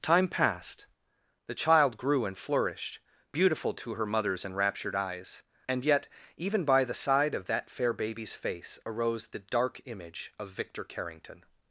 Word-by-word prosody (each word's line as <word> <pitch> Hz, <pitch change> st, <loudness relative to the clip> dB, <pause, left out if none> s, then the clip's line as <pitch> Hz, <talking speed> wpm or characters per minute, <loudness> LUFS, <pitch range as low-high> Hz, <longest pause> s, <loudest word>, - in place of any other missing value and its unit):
Time 175 Hz, +3 st, +6 dB
passed. -, -, 0 dB, 0.6 s
The -, -, -5 dB
child 150 Hz, -7 st, +6 dB
grew 135 Hz, -1 st, +2 dB
and 95 Hz, -1 st, -5 dB
flourished, -, -, -1 dB, 0.3 s
beautiful 175 Hz, 0 st, +3 dB
to 115 Hz, -, -6 dB
her 110 Hz, 0 st, -1 dB
mother's 105 Hz, -4 st, 0 dB
enraptured 100 Hz, +1 st, -1 dB
eyes; 95 Hz, -1 st, -4 dB, 0.2 s
and 130 Hz, 0 st, -1 dB
yet, 145 Hz, -2 st, +4 dB, 0.3 s
even 195 Hz, +1 st, 0 dB
by 135 Hz, -1 st, +6 dB
the 120 Hz, -, -3 dB
side 140 Hz, +2 st, +3 dB
of 95 Hz, -, -5 dB
that -, -, -1 dB
fair 120 Hz, -2 st, 0 dB
baby's 110 Hz, 0 st, -4 dB
face 85 Hz, -, -5 dB
arose 115 Hz, 0 st, -1 dB
the -, -, -8 dB
dark 120 Hz, +5 st, 0 dB
image 90 Hz, -9 st, -10 dB
of 105 Hz, -2 st, -7 dB
Victor 95 Hz, -, -6 dB
Carrington. 80 Hz, -2 st, -9 dB
115 Hz, 160 wpm, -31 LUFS, 100-140 Hz, 0.6 s, Time